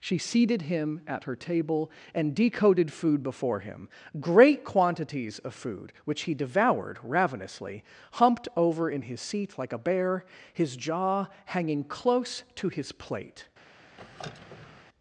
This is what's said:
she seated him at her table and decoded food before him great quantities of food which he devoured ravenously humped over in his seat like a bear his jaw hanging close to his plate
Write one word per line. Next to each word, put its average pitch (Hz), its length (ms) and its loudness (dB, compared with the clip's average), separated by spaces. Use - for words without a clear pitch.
she 185 140 -2
seated 233 460 2
him 151 440 -4
at 135 180 -8
her 131 120 -6
table 156 560 -2
and 156 180 0
decoded 190 580 4
food 151 300 0
before 123 380 -2
him 98 300 -14
great 226 440 8
quantities 156 760 -2
of 127 140 -10
food 98 380 -10
which 147 160 -4
he 165 120 -4
devoured 131 720 0
ravenously 113 800 -2
humped 240 420 4
over 165 340 2
in 135 140 -4
his 117 180 -10
seat - 380 -6
like 131 140 -6
a 117 60 -6
bear 185 440 0
his 131 240 -2
jaw 185 500 -2
hanging 156 360 -2
close - 600 -2
to 190 140 -4
his - 240 -8
plate - 560 -12